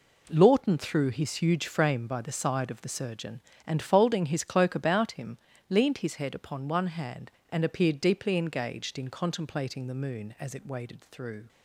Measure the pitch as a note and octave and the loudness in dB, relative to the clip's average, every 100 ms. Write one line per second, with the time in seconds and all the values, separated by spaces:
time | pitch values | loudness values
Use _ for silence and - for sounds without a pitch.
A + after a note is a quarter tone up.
0 | _ _ - D#3 G3+ C4+ - D#3+ - D#3+ | _ _ -2 8 8 8 2 0 0 0
1 | C3+ B2 D3 - E3 E3+ - - D3+ B2+ | 0 0 -4 0 2 2 0 2 2 2
2 | A#2 B2+ A2+ - D3 C3 B2 A#2 B2+ - | -2 -6 -6 -2 -2 0 -4 -8 -10 -8
3 | B2+ A2 A2+ A2+ _ - - D#3+ - F#3+ | -8 -8 -12 -14 _ -18 -4 -4 4 6
4 | A#3+ G#3+ D#3 D#3+ - F#3 F3+ E3 D#3+ F#3+ | 6 4 0 -2 0 2 2 2 0 2
5 | A3+ - A2+ B2 _ _ _ F#3+ C#4 C4 | 0 -6 -12 -14 _ _ _ 2 2 0
6 | E3+ - C#3 - - C#3 C#3 E3+ F#3 E3 | -4 -4 -6 -8 -10 -8 -2 -2 -2 -6
7 | B2+ B2+ B2 _ _ E3 D#3+ - E3+ C#3+ | -8 -8 -14 _ _ -2 -2 2 0 4
8 | F3+ G3 - F3+ E3 C#3+ A#2+ A#2 - - | 0 2 0 -2 -2 -4 -6 -6 -10 -8
9 | C3 - F3 E3 D#3 D#3 C3 C3+ B2+ C3 | -10 -4 -4 -4 -6 -4 -6 -6 -8 -6
10 | C#3 A#2 G#2+ - C#3+ - - C3 A#2+ A2 | -6 -8 -10 -10 -12 -12 -10 -10 -10 -16
11 | _ - B2 G#2+ A2+ _ | _ -14 -12 -12 -16 _